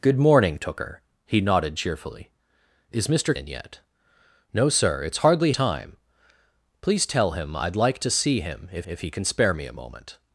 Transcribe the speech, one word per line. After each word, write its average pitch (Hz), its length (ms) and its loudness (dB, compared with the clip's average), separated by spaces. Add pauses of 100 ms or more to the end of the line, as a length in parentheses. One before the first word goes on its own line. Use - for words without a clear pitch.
"Good 135 160 4
morning, 131 400 6
Tooker," - 460 -8 (240)
he 107 140 2
nodded 90 340 2
cheerfully. - 560 -8 (600)
"Is - 160 -2
Mister 156 280 0
In 67 140 -4
yet?" - 340 -12 (720)
"No, 123 160 4
sir. 73 340 0
It's - 140 -6
hardly 160 340 4
time" 117 460 -2 (840)
"Please 196 240 0
tell 104 280 2
him 76 220 -6
I'd 85 200 -2
like 120 240 2
to 131 100 -4
see 131 300 0
him 80 340 -8
if 85 140 -8
if 82 140 -8
he 80 100 -6
can 98 140 -6
spare 104 280 2
me 76 140 -6
a 62 60 -12
moment." 62 460 -16 (160)